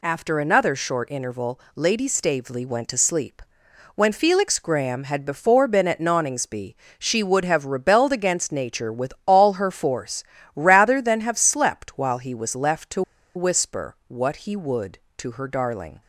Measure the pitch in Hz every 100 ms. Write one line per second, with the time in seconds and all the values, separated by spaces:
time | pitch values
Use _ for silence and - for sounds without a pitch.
0 | 170 165 - 156 147 226 214 139 - 131
1 | 120 139 127 123 120 123 _ - 165 220
2 | 269 - 170 135 120 120 127 120 117 131
3 | - 170 127 - - _ _ _ - -
4 | 214 208 320 370 403 - - 151 131 123
5 | 139 143 139 135 233 247 269 202 180 156
6 | 165 170 151 123 - 107 98 _ - _
7 | - 226 196 190 180 165 139 135 156 214
8 | 269 254 190 175 - 147 123 - 113 113
9 | 127 - - 190 208 190 190 - 151 123
10 | 104 - - - - - 170 190 214 269
11 | 233 220 226 226 - 294 285 - - -
12 | 135 123 127 117 113 127 147 160 - -
13 | 185 _ _ 180 180 170 - 95 76 -
14 | _ 123 127 151 - 208 151 120 95 -
15 | _ - 127 117 135 131 123 110 80 67